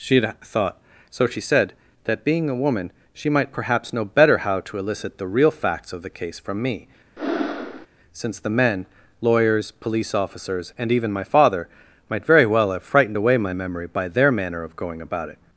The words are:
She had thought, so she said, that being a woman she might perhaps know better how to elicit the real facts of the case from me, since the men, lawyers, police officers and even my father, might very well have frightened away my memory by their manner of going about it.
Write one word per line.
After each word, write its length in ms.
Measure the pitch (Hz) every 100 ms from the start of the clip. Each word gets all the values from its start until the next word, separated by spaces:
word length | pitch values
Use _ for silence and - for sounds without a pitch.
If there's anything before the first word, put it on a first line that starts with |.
She 120 | -
had 260 | 131 110 -
thought, 400 | - 117 98 - _ - _
so 160 | - 123
she 140 | -
said, 320 | - 139 95 - _ _
that 180 | - 107
being 260 | - 165 156
a 60 |
woman 360 | 123 143 110 87 _ _
she 160 | - 151
might 220 | 147 131
perhaps 420 | - 110 120 -
know 100 | 120
better 360 | 104 - 151 120
how 220 | 101 95
to 180 | - 101
elicit 400 | 98 101 101 -
the 100 | 92
real 220 | 110 151
facts 420 | - 101 82 -
of 100 | 90
the 60 | 92
case 320 | - 87 -
from 220 | - 101
me, 260 | 127 98 - _ _ - 311 - - - - - - _ _
since 260 | - 117 101
the 100 | 107
men, 380 | 113 123 98 92 _ _ _
lawyers, 520 | 117 117 113 110 104
police 420 | _ 117 113 110
officers 580 | 104 95 87 - 92 85 -
and 160 | 117
even 180 | 120 113
my 140 | 98 95
father, 420 | 151 139 92 - - - _ _
might 140 | 110
very 220 | - 160 113
well 260 | 110 104
have 100 | 92
frightened 360 | - 139 110 104
away 220 | 110 127
my 160 | 95
memory 340 | 92 92 87 85
by 200 | 98 92
their 240 | 101 139
manner 320 | 113 92 85
of 140 | 82 -
going 240 | 90 82
about 300 | 82 87 76
it. 80 | - _